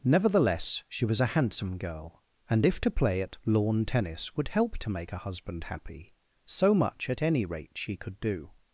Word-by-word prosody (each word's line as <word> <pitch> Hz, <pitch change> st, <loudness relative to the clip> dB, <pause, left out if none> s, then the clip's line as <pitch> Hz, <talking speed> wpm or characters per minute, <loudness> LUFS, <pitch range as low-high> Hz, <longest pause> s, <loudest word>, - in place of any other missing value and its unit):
Nevertheless 165 Hz, -, +4 dB
she -, -, 0 dB
was 110 Hz, +2 st, +3 dB
a 130 Hz, -, +5 dB
handsome 100 Hz, -, +1 dB
girl, 85 Hz, -3 st, -10 dB, 0.3 s
and 110 Hz, -1 st, +4 dB
if 185 Hz, -, +3 dB
to 240 Hz, -, +2 dB
play 95 Hz, 0 st, +1 dB
at 95 Hz, 0 st, -8 dB
lawn 110 Hz, 0 st, +2 dB
tennis 100 Hz, -, -2 dB
would 150 Hz, -2 st, -2 dB
help 225 Hz, +2 st, +1 dB
to 110 Hz, -, -7 dB
make 85 Hz, -4 st, -5 dB
her -, -, -7 dB
husband 90 Hz, -3 st, -8 dB
happy, -, -, -12 dB, 0.3 s
so 195 Hz, +3 st, +4 dB
much 165 Hz, -7 st, +1 dB
at 125 Hz, -, -3 dB
any 155 Hz, -7 st, +3 dB
rate 85 Hz, -4 st, -9 dB
she -, -, -4 dB
could 95 Hz, -, -12 dB
do. 95 Hz, -10 st, -4 dB
110 Hz, 190 wpm, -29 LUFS, 90-145 Hz, 0.3 s, a